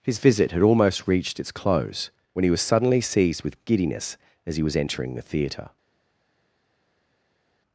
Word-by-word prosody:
His 130 Hz, -4 st, -2 dB
visit 115 Hz, -6 st, +4 dB
had 85 Hz, +3 st, 0 dB
almost 105 Hz, -3 st, +4 dB
reached 90 Hz, -2 st, 0 dB
its -, -, -7 dB
close -, -, -2 dB, 0.2 s
when 90 Hz, -, -2 dB
he 90 Hz, -, +4 dB
was 85 Hz, -1 st, +2 dB
suddenly 125 Hz, +2 st, +3 dB
seized 90 Hz, -8 st, +1 dB
with -, -, -9 dB
giddiness 95 Hz, -8 st, -1 dB, 0.3 s
as 80 Hz, -, -5 dB
he 80 Hz, -, -1 dB
was 75 Hz, -1 st, -2 dB
entering 65 Hz, -3 st, -3 dB
the -, -, -9 dB
theatre. 70 Hz, -3 st, -5 dB
90 Hz, 155 wpm, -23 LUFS, 80-110 Hz, 0.3 s, visit